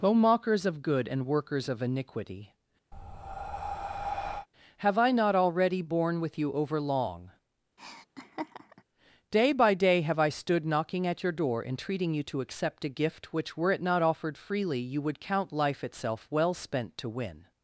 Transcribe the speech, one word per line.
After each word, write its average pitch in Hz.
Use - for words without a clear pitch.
O 202
mockers 226
of 160
good 135
and 131
workers 143
of 120
iniquity! 113
have 202
I 247
not 214
already 185
borne 165
with 160
you 147
over 151
long? 107
Day 233
by 240
day 180
have 151
I 156
stood 170
knocking 160
at 175
your 180
door, 135
entreating 170
you 147
to -
accept -
a 151
gift 151
which, 160
were 175
it 147
not 180
offered 160
freely, 196
you 127
would 147
count 196
life 147
itself 113
well 160
spent 120
to 120
win. 92